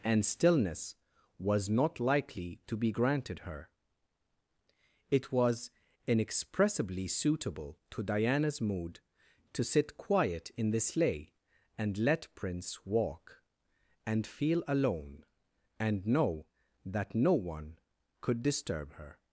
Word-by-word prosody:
And 110 -2 +4
stillness 110 - +3 0.4
was 100 +1 +1
not 130 +9 +2
likely 120 -9 0
to 115 - -3
be 115 0 +1
granted 125 +4 0
her. - - -11 1.4
It 135 -1 +2
was 120 -2 +2 0.4
inexpressibly 110 - +1
suitable 150 - -1
to - - -5
Diana's 135 +8 +1
mood 90 -6 -3 0.5
to - - 0
sit 150 -1 +1
quiet 175 - +1
in 110 -2 +1
the 115 - +2
sleigh 110 - 0 0.4
and 105 -3 -2
let 150 +9 +2
Prince 90 -2 -6
walk, 110 +3 -2 0.6
and 110 0 0
feel 160 +10 0
alone, 105 - 0 0.6
and 105 -3 0
know 115 - +2 0.4
that 100 +2 -4
no 130 +11 +5
one 80 - -3 0.4
could 120 -1 -1
disturb 110 - -1
her. - - -17
110 Hz, 115 wpm, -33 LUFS, 95-140 Hz, 1.4 s, no